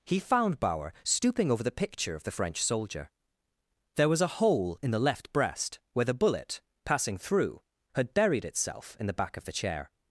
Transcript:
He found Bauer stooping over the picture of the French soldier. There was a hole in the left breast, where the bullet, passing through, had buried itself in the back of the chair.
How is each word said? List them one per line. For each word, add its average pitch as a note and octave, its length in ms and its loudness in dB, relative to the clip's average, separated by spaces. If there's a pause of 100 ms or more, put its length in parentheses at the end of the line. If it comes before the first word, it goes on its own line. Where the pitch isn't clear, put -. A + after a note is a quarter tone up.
He F#3 160 0
found A3 400 0
Bauer D#2+ 340 -2 (100)
stooping A#3 480 2
over A2+ 120 2
the A#2 160 -2
picture - 360 -4
of D#2 80 -12
the - 140 -6
French F2 280 -2
soldier. G#2 480 -4 (840)
There D3+ 140 4
was D#3+ 120 4
a F3 180 0
hole G#2+ 420 4
in C3 100 0
the A2+ 140 2
left - 280 -2
breast, - 460 -2 (140)
where B2 120 2
the B2 100 0
bullet, - 460 0 (240)
passing A#2+ 320 0
through, C#3+ 440 -2 (340)
had B2+ 200 -2
buried F#3 300 2
itself - 540 -6
in G#2 80 -2
the G2+ 60 0
back - 240 -4
of G2 80 -12
the - 80 -10
chair. D#2+ 400 -4 (200)